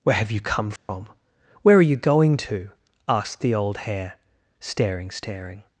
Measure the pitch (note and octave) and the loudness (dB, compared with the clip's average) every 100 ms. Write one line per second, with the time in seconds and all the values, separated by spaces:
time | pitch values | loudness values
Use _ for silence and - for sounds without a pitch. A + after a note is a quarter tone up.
0 | - A2 G#2+ G#2+ - - G#2+ G2+ - F#2 | 2 0 -2 -4 -4 -4 -6 -8 -10 -12
1 | G#2 - _ _ _ _ G#3 G3+ E3 C3 | -12 -20 _ _ _ _ 6 8 6 2
2 | D3+ D3+ D#3 C#3+ - G2+ G2 _ _ _ | 2 4 4 2 -2 -8 -8 _ _ _
3 | - A2+ - - B2+ G#2+ G#2 G#2 - G2 | -2 -2 -2 -4 0 0 -2 -4 -8 -8
4 | F#2 - _ _ _ _ - - A2 F2+ | -8 -14 _ _ _ _ -10 -4 -2 -2
5 | F#2 - A2+ F#2+ F#2 G2+ _ _ | -8 -12 -12 -12 -12 -16 _ _